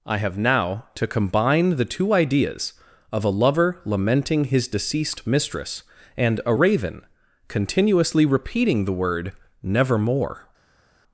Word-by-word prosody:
I 110 - -2
have 100 -3 -4
now 110 -2 +1
to - - -2
combine 130 - +2
the 120 - +1
two 190 - -1
ideas 145 -7 +1 0.4
of 110 -1 -3
a 105 - +2
lover 140 - +2
lamenting 125 +9 +1
his 130 -2 0
deceased 145 +8 -3
mistress 145 +5 -2 0.3
and 115 -3 +1
a 120 -1 +2
Raven 185 - +1 0.4
continuously 165 - +2
repeating 140 - 0
the 95 - -2
word 90 +1 -3 0.3
"Nevermore." 120 +4 0
125 Hz, 125 wpm, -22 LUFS, 105-155 Hz, 0.4 s, combine